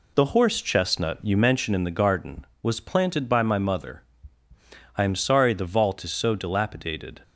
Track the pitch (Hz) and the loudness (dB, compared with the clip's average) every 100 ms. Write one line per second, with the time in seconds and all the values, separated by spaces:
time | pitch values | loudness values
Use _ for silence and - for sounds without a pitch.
0 | _ - 143 233 233 - - 95 92 - | _ 0 2 4 2 0 0 0 0 -2
1 | 80 - 104 98 120 127 - 95 87 85 | -4 -4 0 4 4 2 0 -2 0 2
2 | 101 92 82 71 - _ 117 113 - 185 | 2 2 -4 -14 -18 _ -4 -4 -2 -2
3 | 185 160 123 123 113 104 98 92 65 65 | 0 -2 0 2 2 0 0 -2 -6 -16
4 | _ _ - _ _ - _ - - - | _ _ -20 _ _ -20 _ -20 -10 -2
5 | 101 95 - 135 123 95 90 107 104 - | -2 -2 2 4 4 0 0 2 2 0
6 | 87 - 117 107 87 98 107 85 82 80 | -8 -4 -2 -2 -2 -2 -2 -6 -8 -8
7 | - 76 _ | -10 -16 _